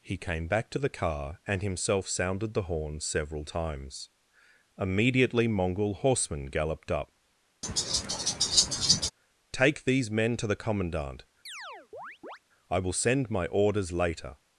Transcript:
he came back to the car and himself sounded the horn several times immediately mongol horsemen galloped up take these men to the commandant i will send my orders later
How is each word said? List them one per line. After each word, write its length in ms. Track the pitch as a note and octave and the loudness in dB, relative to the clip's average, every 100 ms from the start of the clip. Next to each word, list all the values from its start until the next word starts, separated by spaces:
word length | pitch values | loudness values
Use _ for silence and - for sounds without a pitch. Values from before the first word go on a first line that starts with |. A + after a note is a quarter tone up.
he 140 | - G2+ | -8 -8
came 300 | - D#2+ E2 | -4 -4 0
back 240 | G#2 - | 0 0
to 80 | - | -4
the 100 | C3+ | -4
car 500 | - F2+ D2 C#2+ F2 | 0 -2 -2 -6 -8
and 160 | - G2 | -4 -2
himself 460 | G2+ F2+ - G2 - | -2 -2 0 0 0
sounded 480 | - F#2 F#2+ A2 | -2 0 0 -2
the 80 | A2 | -2
horn 380 | F2 E2 D2+ D2+ | -2 -2 -2 -4
several 440 | - E2+ D2 D2+ | -4 -2 -2 -6
times 640 | D2+ E2+ E2 C#2 C2+ - - _ _ _ _ _ _ | -4 -4 -2 -4 -10 -14 -16 _ _ _ _ _ _
immediately 720 | - F#2+ F#2+ B2 B2+ B2 A#2+ A#2 | -4 0 4 4 6 4 4 4
mongol 460 | G#2 F#2 F#2 G#2 | 2 2 2 -2
horsemen 540 | F#2+ C3+ B2+ - D2+ C#2 | 2 2 2 0 -4 -4
galloped 440 | D#2 D#2 D#2+ - | -2 0 -2 -2
up 200 | D2+ - _ _ _ _ _ - - - - - - - - - - - - - - - _ _ _ _ | -4 -4 _ _ _ _ _ -6 -4 -2 -4 -4 -4 -4 -2 2 4 2 0 2 2 0 _ _ _ _
take 320 | - C3+ D3 | 4 4 4
these 260 | - C3 A2+ | 2 2 2
men 280 | A2 A2+ A#2 | 2 2 0
to 100 | G#2+ | 0
the 80 | |
commandant 720 | G2+ - G#2 F2 D#2+ C#2 C2 - _ - C6+ G5+ F4+ C5 C5 A#5+ - - - _ _ _ | 0 0 0 0 -2 -4 -10 -18 _ -16 -12 -12 -14 -14 -14 -14 -14 -16 -16 _ _ _
i 120 | F2 | 0
will 120 | F#2 | 2
send 380 | - A#2 C3+ B2 | 2 2 2 0
my 160 | G#2 E2+ | -2 0
orders 460 | G2 G#2 G#2 F2+ | 4 4 4 -2
later 460 | F2 F2 E2 C2 C#2 _ | 0 0 0 -10 -16 _